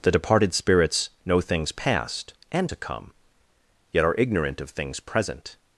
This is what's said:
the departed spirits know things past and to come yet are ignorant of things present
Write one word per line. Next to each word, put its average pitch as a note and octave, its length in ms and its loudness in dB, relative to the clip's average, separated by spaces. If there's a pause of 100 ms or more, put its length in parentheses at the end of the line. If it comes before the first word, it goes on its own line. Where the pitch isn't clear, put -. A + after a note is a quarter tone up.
the - 80 4
departed G#2 420 4
spirits - 560 2 (160)
know F2+ 160 4
things E2 300 -2
past - 640 -4 (180)
and F3+ 180 -2
to - 100 -8
come - 360 -10 (800)
yet D#2+ 120 4
are E2 120 2
ignorant E2+ 440 0
of C2+ 100 -10
things C#2 300 -8
present - 560 -6 (200)